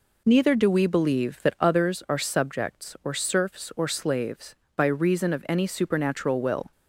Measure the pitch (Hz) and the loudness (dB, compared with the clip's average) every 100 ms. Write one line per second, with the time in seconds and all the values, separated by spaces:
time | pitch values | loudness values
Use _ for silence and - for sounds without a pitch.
0 | _ _ 226 254 285 254 208 185 190 170 | _ _ 4 4 4 4 4 4 2 2
1 | 156 131 120 - 147 - 170 170 170 185 | 2 0 -2 0 -2 2 2 4 0 -4
2 | - 147 - 156 135 131 98 _ - - | -6 -4 -2 -2 -2 -4 -6 _ -18 -10
3 | 143 143 - 185 190 - - - 160 - | -8 -6 -2 -2 -2 -8 -12 -6 -4 -2
4 | 160 127 113 113 - - _ - 143 143 | -2 -2 -4 -8 -16 -20 _ 0 0 2
5 | 175 180 180 151 - 175 190 - 175 156 | 0 2 0 -2 -2 -2 -2 -4 -2 0
6 | 143 139 143 131 127 104 - _ | -2 -2 -2 -2 -2 -4 -6 _